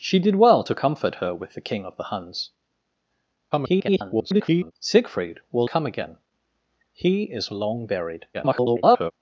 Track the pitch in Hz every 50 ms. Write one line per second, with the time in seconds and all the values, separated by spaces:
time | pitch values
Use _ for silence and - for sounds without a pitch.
0 | - - - 190 180 208 196 190 226 240 208 123 - - - - - 139 151 -
1 | - 92 - - - 90 90 87 92 - - 95 - - 120 104 92 92 _ -
2 | - - 110 95 87 90 87 - - - _ _ _ _ _ _ _ _ _ _
3 | _ _ _ _ _ _ _ _ _ _ - 147 135 - 180 190 - - 196 185
4 | 104 95 104 110 110 - 185 208 - - 165 175 180 - _ _ - - - 220
5 | 240 - - - 90 85 85 - _ _ - 120 120 120 - 156 151 120 - 117
6 | - 80 80 _ _ _ _ _ _ _ _ _ _ _ _ _ _ _ _ -
7 | - 175 190 202 208 - 127 110 - - 104 101 104 107 113 120 117 104 101 90
8 | 85 82 82 82 - _ _ - - - 127 - 123 117 120 120 - 208 247 -
9 | 87 82 _ _